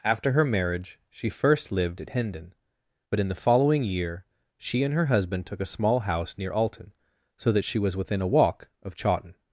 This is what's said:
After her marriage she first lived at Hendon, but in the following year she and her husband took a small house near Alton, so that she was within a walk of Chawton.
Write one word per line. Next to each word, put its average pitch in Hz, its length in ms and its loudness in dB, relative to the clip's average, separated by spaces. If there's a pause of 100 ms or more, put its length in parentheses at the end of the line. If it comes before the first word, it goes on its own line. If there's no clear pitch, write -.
After 110 280 0
her 147 140 4
marriage 92 540 -2 (100)
she - 200 -6
first - 420 0
lived 87 300 -2
at 78 80 -10
Hendon, 90 440 -6 (560)
but 98 100 0
in 101 80 0
the 95 80 -2
following 135 480 4
year 92 420 -4 (320)
she - 260 -2
and 143 100 -2
her 160 140 0
husband 95 380 0
took - 140 -10
a 98 60 -2
small 113 360 0
house 87 360 -4
near 95 140 -6
Alton, 110 420 -4 (440)
so - 140 2
that 104 140 2
she - 160 -2
was 98 180 0
within 95 240 -2
a 92 60 0
walk 107 420 2 (140)
of 98 120 -10
Chawton. 87 400 -2 (180)